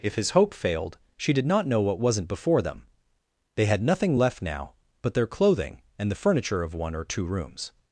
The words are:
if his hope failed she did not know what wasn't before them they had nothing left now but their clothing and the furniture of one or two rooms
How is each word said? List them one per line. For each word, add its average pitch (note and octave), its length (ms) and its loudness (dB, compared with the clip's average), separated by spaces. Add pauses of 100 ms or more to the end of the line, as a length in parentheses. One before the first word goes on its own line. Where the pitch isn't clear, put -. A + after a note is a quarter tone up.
if G#2 140 -4
his G#2 160 -2
hope G3+ 240 4
failed E2+ 420 -4 (180)
she - 160 -2
did C3+ 160 2
not F#3 220 2
know A2+ 140 2
what G2+ 180 0
wasn't G#2 300 0
before C3 320 0
them D#2 240 -8 (680)
they A2 100 2
had G2+ 160 2
nothing D#3+ 360 2
left B2 240 2
now D#2 340 -6 (280)
but A#2+ 120 -2
their A#2 120 2
clothing C#3 540 0 (180)
and G#2 120 -2
the - 40 0
furniture A#2 480 0
of E2 140 -4
one D#2+ 180 -4
or D#2+ 100 -6
two F#2+ 220 -6
rooms E2+ 460 -6 (200)